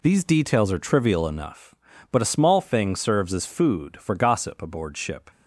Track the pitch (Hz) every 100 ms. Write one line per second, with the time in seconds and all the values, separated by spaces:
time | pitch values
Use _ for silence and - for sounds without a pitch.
0 | 156 196 - 160 143 123 101 87 - 143
1 | 117 87 82 76 76 - - _ _ -
2 | - 123 113 - 156 190 - 117 98 92
3 | - 104 92 95 - - 170 92 71 -
4 | - 90 120 113 - - 80 80 80 73
5 | - 71 - _